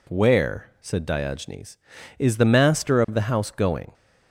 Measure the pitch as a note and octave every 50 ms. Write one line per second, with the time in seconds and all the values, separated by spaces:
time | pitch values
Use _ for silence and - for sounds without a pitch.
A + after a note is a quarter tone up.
0 | _ - F2+ F2+ G#2 A#2+ B2+ G2+ D2 A#1 G1+ F#2+ - _ _ _ - - - F2+
1 | D#2+ D#2+ D#2+ D2 C#2+ C#2 C#2 - - - G1+ - - - - _ _ _ - -
2 | - - - _ C#3 B2+ A2 A2 A#2+ A2+ A#2 B2+ C#3 D3 D#3 - - - C3+ B2
3 | A#2 A2 G#2+ A2 G#2 A#2 B2+ G#2+ G#2 - - - G#2 F#2 D#2+ A#1+ - - - _
4 | _ _ _ _ _ _